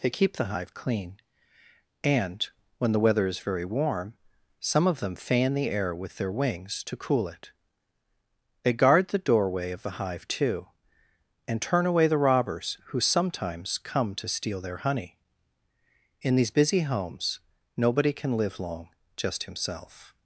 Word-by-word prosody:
They 125 - +2
keep 195 +10 +1
the - - 0
hive 90 +1 -6
clean, 100 -7 -4 0.9
and 110 -9 +1 0.3
when 120 -3 +2
the 110 - +3
weather 110 -3 +4
is 90 -1 -3
very 95 -3 -3
warm, 115 - -2 0.4
some 150 +5 +3
of 175 -7 +2
them 95 -3 -4
fan 125 +7 +2
the 140 0 0
air 100 -4 -1
with 90 +2 -10
their 95 -1 -2
wings 105 -5 -2
to - - -7
cool - - 0
it. - - -15 1.1
They 125 - +4
guard 140 +10 +6
the 200 - +1
doorway 95 - +2
of 90 - -9
the - - -6
hive, - - -6
too, - - -1 0.8
and 115 -1 -2
turn 175 0 +3
away 170 -3 +5
the 155 -1 +3
robbers 130 -3 +2
who - - -3
sometimes 95 - +1
come 125 -8 -2
to - - -6
steal 100 -4 -2
their 90 -1 -7
honey. 125 -5 -3 1.0
In 130 -1 +2
these 125 -3 +3
busy 150 +6 +5
homes, 125 - -2 0.4
nobody 125 +5 +3
can 135 -5 -2
live 105 -3 -2
long 85 -2 -8 0.3
just - - -2
himself. - - -7
115 Hz, 160 wpm, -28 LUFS, 95-140 Hz, 1.1 s, guard